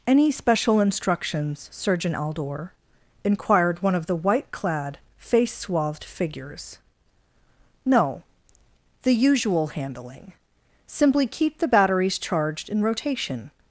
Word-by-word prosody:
"Any 285 +4 +6
special 225 -4 +3
instructions, 170 -7 -1
Surgeon 180 -4 -1
Aldor?" 150 +2 -6 0.5
inquired 200 -4 +2
one 195 -2 +2
of 165 -3 -3
the 180 - 0
white 200 - 0
clad, 150 -6 -4 0.2
face 235 -1 +1
swathed 155 -6 -3
figures. 150 -5 -8 1.1
"No. 260 -2 +3 0.8
The 255 - +4
usual 230 - +3
handling. 135 - -10 0.5
Simply 285 -2 +3
keep 310 +4 -2
the 335 - +1
batteries 190 -4 +4
charged 155 -2 -3
in 210 0 -1
rotation." 225 - -3
185 Hz, 110 wpm, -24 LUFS, 155-230 Hz, 1.1 s, Any